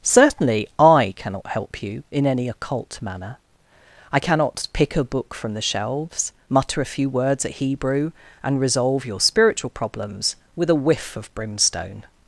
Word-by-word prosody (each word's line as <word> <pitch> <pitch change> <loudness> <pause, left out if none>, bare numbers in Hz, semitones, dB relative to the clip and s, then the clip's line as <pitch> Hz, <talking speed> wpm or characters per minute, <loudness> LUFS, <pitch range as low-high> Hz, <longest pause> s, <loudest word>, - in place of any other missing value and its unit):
"Certainly 145 - +5
I 150 -10 +8
cannot - - -9
help - - -7
you 105 +3 -8
in 140 -1 0
any 125 -2 0
occult 115 - -8
manner. 95 +5 -10 0.7
I - - +4
cannot - - +1
pick 150 +2 0
a 150 - +2
book 130 0 -6
from 115 -2 -7
the 110 - -7
shelves, 130 +12 -2 0.2
mutter 135 +2 +1
a - - -1
few 135 +1 -3
words 130 +1 0
at - - -5
Hebrew 140 +2 -2 0.3
and 135 0 -1
resolve 130 +1 +1
your 100 -5 -8
spiritual 220 - +4
problems 105 -2 -4 0.2
with 175 0 0
a - - +6
whiff 155 +2 0
of 110 - -12
brimstone. 105 -1 0
130 Hz, 160 wpm, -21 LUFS, 110-145 Hz, 0.7 s, I